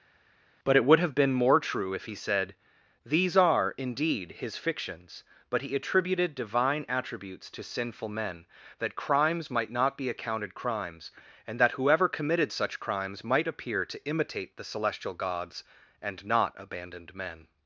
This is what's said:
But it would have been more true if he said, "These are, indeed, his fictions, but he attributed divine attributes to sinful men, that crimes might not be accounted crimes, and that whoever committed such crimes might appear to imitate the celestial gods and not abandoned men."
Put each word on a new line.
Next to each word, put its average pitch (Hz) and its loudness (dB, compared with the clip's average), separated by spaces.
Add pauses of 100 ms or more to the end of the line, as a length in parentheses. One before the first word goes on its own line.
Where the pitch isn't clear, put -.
(640)
But 135 6
it 123 8
would 156 8
have 156 0
been 139 4
more 127 6
true 98 -2
if 92 -4
he 107 -8
said, 98 -2 (500)
"These 165 0
are, 139 4
indeed, 127 -2
his 117 -6
fictions, 90 -6 (260)
but 120 0
he 131 -6
attributed 175 0
divine 123 0
attributes 101 -6
to - -10
sinful 120 -6
men, 104 -6 (320)
that 110 -2
crimes 151 0
might 117 0
not 127 2
be 131 -2
accounted 110 -4
crimes, 98 -6 (380)
and 117 -8
that 120 8
whoever 156 4
committed 156 0
such - -4
crimes 98 -4
might 131 2
appear 107 -4
to - -12
imitate 147 -4
the 104 -12
celestial 107 -4
gods 87 -4 (360)
and 98 -8
not 110 2
abandoned 87 -12
men." 85 -12 (180)